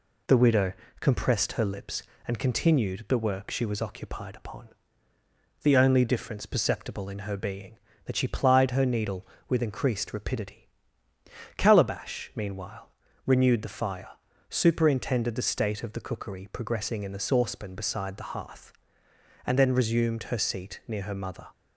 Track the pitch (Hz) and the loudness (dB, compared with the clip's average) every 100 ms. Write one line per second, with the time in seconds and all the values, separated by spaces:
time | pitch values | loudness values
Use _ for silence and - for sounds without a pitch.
0 | _ _ - 127 120 107 95 - - - | _ _ 4 6 6 4 0 -4 -20 -2
1 | - 123 - 113 - - 104 90 - - | 0 2 0 0 -2 -2 -2 -2 -8 -10
2 | - _ - 117 131 - 165 151 101 95 | -12 _ -6 -2 -2 2 4 4 2 -4
3 | - 127 110 95 - - 110 104 107 - | -2 0 0 -4 -8 -4 -2 -2 -4 -6
4 | - - 101 - - 113 113 _ _ _ | -10 -8 -10 -12 -14 -14 -16 _ _ _
5 | _ _ _ _ _ _ 147 135 131 131 | _ _ _ _ _ _ 4 6 6 6
6 | 120 120 - 104 - 113 - 113 - 107 | 4 0 -2 -10 -6 -4 -2 -2 -4 -6
7 | 98 98 98 101 101 98 101 - _ _ | -6 -6 -6 -4 -4 -6 -12 -20 _ _
8 | - - 123 - 131 131 131 127 131 120 | -8 -4 -2 2 4 6 4 2 2 0
9 | 107 95 - - _ 123 110 - 135 107 | -2 -4 -10 -20 _ -2 -2 0 0 0
10 | - 107 - 113 101 - _ _ _ _ | -6 -6 -4 -4 -6 -12 _ _ _ _
11 | _ _ - - - - 196 202 117 90 | _ _ -20 -20 -16 0 6 8 6 -2
12 | - - - - 104 95 92 - - _ | -10 -14 -10 -6 -6 -6 -10 -14 -20 _
13 | _ _ - 127 127 117 104 - 104 92 | _ _ 2 4 6 4 -2 -6 -4 -4
14 | 95 - _ _ _ - 170 160 160 131 | -12 -20 _ _ _ 2 2 4 4 2
15 | - 123 117 113 - - 107 107 113 - | 0 0 0 -2 -4 -2 -2 -2 -6 -8
16 | - 110 - 95 98 - 113 110 - 107 | -6 -8 -6 -10 -10 -8 -4 -4 -4 -6
17 | 101 101 - 127 117 - 95 92 - 107 | -6 -6 0 2 2 -4 -10 -8 -6 -4
18 | 98 98 - 107 - - - _ _ _ | -6 -8 -8 -8 -10 -16 -20 _ _ _
19 | _ _ _ _ - 127 131 127 113 117 | _ _ _ _ -2 2 4 4 2 2
20 | 117 113 - 113 - 101 92 - - 107 | 0 -2 -4 -4 -4 -6 -10 -14 -8 -6
21 | 95 98 95 - - _ _ | -4 -6 -6 -10 -16 _ _